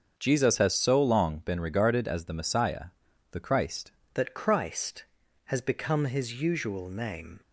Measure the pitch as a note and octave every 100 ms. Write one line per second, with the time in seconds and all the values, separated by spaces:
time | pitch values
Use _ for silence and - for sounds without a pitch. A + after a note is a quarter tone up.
0 | _ _ B2+ D3 C3 - G2+ - - C3+
1 | C#3 A2 E2+ D#2 E2+ F2 E2 D#2 A2+ A#2+
2 | A2+ E2 D#2+ E2 - A#2 A2+ - F2+ _
3 | _ _ _ - - C3 D2 - - _
4 | _ - B2+ - - G3+ F2 - - -
5 | - _ _ _ - C3 C3 C3 - D3+
6 | C#3+ C3+ A#2+ A#2+ D#3+ E3+ A#2 G2 F2+ F#2+
7 | A#2 E2 D#2+ F2+ _